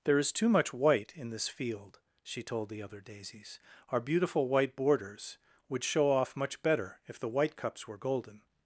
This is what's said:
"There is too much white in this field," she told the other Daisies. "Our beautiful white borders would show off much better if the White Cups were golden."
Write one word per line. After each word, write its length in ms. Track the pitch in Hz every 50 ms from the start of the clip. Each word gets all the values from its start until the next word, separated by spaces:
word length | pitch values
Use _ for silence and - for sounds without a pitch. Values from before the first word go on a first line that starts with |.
| _
"There 140 | - 143
is 140 | 143 143 -
too 180 | - - 214 233
much 240 | 220 180 147 - -
white 400 | 123 135 156 143 107 104 - -
in 140 | 165 127 117
this 180 | 113 107 -
field," 520 | - - - 135 120 110 101 101 95 - _ _ _ _ _ _
she 180 | - - 127
told 280 | 113 - 123 113 110 104
the 120 | 110 107
other 200 | 101 101 104 101
Daisies. 580 | 98 - 104 101 98 - - 107 - - - - _ - - - - _
"Our 100 | 131 120
beautiful 480 | 117 135 156 175 180 - - 160 135
white 280 | 127 135 135 135 135 _
borders 640 | - 131 143 147 127 98 98 104 101 - - - _ _ _ _ _ _ _
would 140 | 139 123 -
show 260 | - - 165 147 143
off 260 | 139 131 131 - -
much 260 | 135 139 131 - - -
better 360 | 160 160 127 98 95 - _ _
if 120 | - 117 -
the 100 | - 117
White 260 | 117 135 151 151 -
Cups 320 | - - 113 - - -
were 100 | - 104
golden." 440 | 101 - 135 135 127 110 110 104 104 _ _ _ _ _